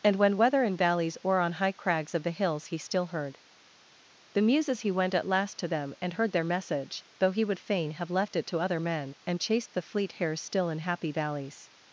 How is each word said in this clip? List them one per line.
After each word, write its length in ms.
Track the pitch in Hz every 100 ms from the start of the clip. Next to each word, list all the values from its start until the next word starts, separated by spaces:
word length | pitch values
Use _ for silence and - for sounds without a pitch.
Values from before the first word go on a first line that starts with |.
And 120 | 208
when 220 | 196 202 202
whether 260 | 240 277
in 140 | 233 180
valleys 400 | 175 175 165 -
or 160 | 190 190
on 140 | 175
high 180 | 170 196
crags 440 | 190 196 165 156
of 80 | 165
the 80 | 170
hills 360 | 170 190 151 -
he 100 | 160
still 300 | - 185 175
heard 320 | 170 143 135 - - - - - - - - -
the 80 | 202
Muses 400 | 214 294 302 247
he 100 | 214
went 220 | 185 185
at 140 | 185 -
last 320 | 190 202 -
to 80 | 165
them 260 | 160 143 -
and 120 | 180
heard 220 | 170 220
their 120 | 175
message, 600 | 165 180 - 147 135 - - -
though 120 | 190
he 140 | 190
would 140 | 214 196
fain 340 | - 196 151
have 180 | 156 170
left 260 | 180 208 180
it 80 | -
to 120 | 170
other 200 | 180 170
men 360 | 170 165 135 143
and 160 | - 175
chased 320 | - 226 -
the 80 | 180
fleet 320 | - 208 196
hares 260 | - 165 160
still 300 | - 190 175
in 100 | 160
happy 320 | 175 175 160
valleys. 600 | 151 151 147 139 - - - -